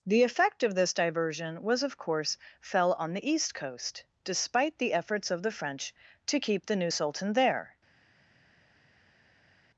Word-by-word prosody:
The 220 +6 +6
effect 350 - +3
of 230 -4 +3
this 185 -2 +3
diversion 165 -1 -1
was 245 +6 +2
of 280 -1 -2
course 155 -3 -1 0.2
fell 180 -2 +3
on 165 0 -4
the 200 +8 -3
east 315 0 +2
coast, 130 -4 -7 0.2
despite 245 - +1
the 245 -3 +1
efforts 195 +2 0
of 180 -2 -2
the 225 - 0
French 145 -8 -6 0.3
to 290 - +2
keep 205 -8 -1
the 215 - 0
new 175 -3 0
sultan 165 +5 -1
there. 260 +1 +2
190 Hz, 155 wpm, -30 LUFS, 165-240 Hz, 0.3 s, The